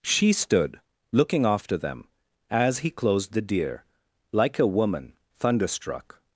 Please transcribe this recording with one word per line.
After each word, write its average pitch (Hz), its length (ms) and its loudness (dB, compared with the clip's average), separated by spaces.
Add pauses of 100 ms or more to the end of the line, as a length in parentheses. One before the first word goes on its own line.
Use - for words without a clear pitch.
She - 320 2
stood, 76 460 0 (320)
looking 143 340 2
after 104 320 0
them 67 300 -8 (420)
as 123 300 0
he 156 120 -4
closed 98 420 0
the 110 80 0
deer, 87 440 -4 (460)
like 117 280 0
a 135 80 4
woman 92 460 -2 (220)
thunderstruck. - 880 -4 (140)